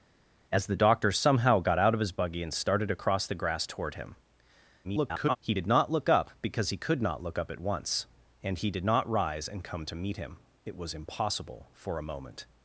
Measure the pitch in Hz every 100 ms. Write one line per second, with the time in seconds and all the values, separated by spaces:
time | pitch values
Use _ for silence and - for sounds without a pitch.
0 | _ _ _ _ _ 98 101 95 107 113
1 | 104 95 147 135 127 104 90 87 104 110
2 | 104 87 90 85 82 - - 101 104 92
3 | - 95 - 87 85 80 - - 78 73
4 | - - _ _ _ _ _ _ 92 107
5 | 143 - 151 - - 98 90 127 127 156
6 | - 127 - - 110 - 101 98 - 151
7 | 104 69 85 87 82 58 92 87 - -
8 | - _ _ _ 98 92 107 90 95 120
9 | - 110 82 78 76 101 - 87 78 82
10 | 98 98 73 - _ _ - - 82 78
11 | 76 - 107 - - 55 - - 98 82
12 | 76 71 65 50 - _